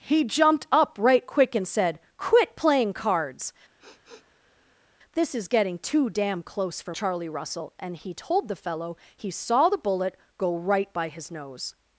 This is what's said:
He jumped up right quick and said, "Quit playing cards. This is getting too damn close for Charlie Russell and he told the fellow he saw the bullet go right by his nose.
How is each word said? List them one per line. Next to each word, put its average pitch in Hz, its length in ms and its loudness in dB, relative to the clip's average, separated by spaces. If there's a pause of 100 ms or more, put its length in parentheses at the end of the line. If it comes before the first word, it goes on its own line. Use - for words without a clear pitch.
He 311 200 2
jumped 311 480 2
up 302 280 2
right 247 260 4
quick - 280 2
and 190 140 -2
said, 175 320 0 (180)
"Quit - 380 2
playing 269 380 2
cards. 160 600 -2 (1600)
This 330 200 0
is 208 140 -4
getting 190 300 0
too 285 300 0
damn 185 360 -2
close 185 360 -6
for 170 140 -10
Charlie 175 380 -4
Russell 156 480 -8
and 180 180 -10
he 180 160 -10
told 339 340 -2
the 190 80 -4
fellow 170 400 -6 (220)
he 196 140 -6
saw 269 400 2
the 392 100 0
bullet 190 380 -2 (200)
go 175 200 -2
right 196 360 0
by 165 160 -4
his 156 220 -14
nose. 143 460 -12 (220)